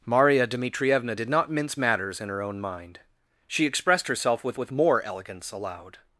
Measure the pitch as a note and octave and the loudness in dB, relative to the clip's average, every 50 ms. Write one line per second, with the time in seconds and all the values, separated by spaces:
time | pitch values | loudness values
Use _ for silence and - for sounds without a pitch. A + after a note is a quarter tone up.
0 | _ A#2 A#2+ B2+ C#3 C#3+ C#3+ C3 B2 A2 B2 B2 B2+ B2 - - C#3+ C3 C3+ C3+ | _ 2 4 6 6 8 6 4 4 2 0 -4 -4 -4 -2 0 2 2 2 2
1 | A#2+ A#2 A2 G#2 A2+ A#2 D3 D#3+ D#3 - D#3+ D3+ D3 D3 - C#3 C3 A#2+ A2+ G2 | 2 -2 -4 -4 -4 0 0 0 0 0 -2 -4 -4 -4 -4 0 2 2 2 2
2 | F#2+ G2 F#2 - A2 G2+ G2 G2 G2+ G2+ G2+ G2+ G2+ G2 F2+ F2 F2 F2 F2+ - | 0 -6 -6 -8 -8 -6 -6 -4 -4 -6 -6 -6 -6 -6 -8 -8 -14 -16 -20 -20
3 | _ _ _ _ _ _ _ _ _ _ - - D#3 D3 C#3+ - - F3+ F3+ F3+ | _ _ _ _ _ _ _ _ _ _ -2 0 0 0 0 0 4 4 2 4
4 | - - B2+ - - B2+ A#2+ - - B2+ A#2 B2+ B2 - C3+ C3+ D#3 E3+ C3 A2 | 2 -4 -4 0 0 0 0 0 -2 -6 -4 -4 -8 -4 0 2 4 4 4 2
5 | - G#2 F#2 F#2+ G2 - G2 F2+ - - A2 G2 G#2 F#2+ F2+ E2+ F2 E2+ - - | 0 -4 -10 -10 -10 -12 -14 -12 -14 -12 -10 -8 -8 -8 -10 -10 -16 -20 -20 -20
6 | _ _ _ | _ _ _